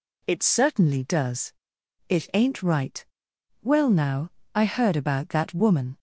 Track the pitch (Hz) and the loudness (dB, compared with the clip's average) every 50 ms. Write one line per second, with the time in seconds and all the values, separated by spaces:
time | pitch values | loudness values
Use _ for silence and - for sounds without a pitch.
0 | _ _ _ _ _ - 180 - - - - - 262 302 - - 180 147 139 131 | _ _ _ _ _ -4 -4 -2 -2 -2 0 2 0 0 2 2 2 2 2 -2
1 | 131 - 180 156 131 123 123 - - - _ _ _ _ _ _ _ _ _ _ | -2 -2 -2 -2 -2 -2 -4 -8 -10 -12 _ _ _ _ _ _ _ _ _ _
2 | _ _ 185 165 - - - 202 240 262 254 - 185 175 165 143 135 147 _ - | _ _ -2 -2 -2 -2 0 0 0 0 0 -2 -2 0 0 0 -2 -4 _ -16
3 | - _ _ _ _ _ _ _ _ _ _ _ - 240 294 302 294 262 202 160 | -20 _ _ _ _ _ _ _ _ _ _ _ -2 0 2 2 4 2 2 2
4 | 147 139 135 135 156 - - - - _ _ 214 220 196 - 247 247 214 165 151 | 2 0 -2 -4 -6 -8 -12 -20 -20 _ _ 0 0 0 0 0 0 2 0 0
5 | 135 147 139 135 139 - - 156 160 - - 170 214 220 180 143 123 127 135 _ | -2 -2 -2 -2 -4 -2 -2 -2 -2 -2 -2 0 2 2 2 2 0 -4 -8 _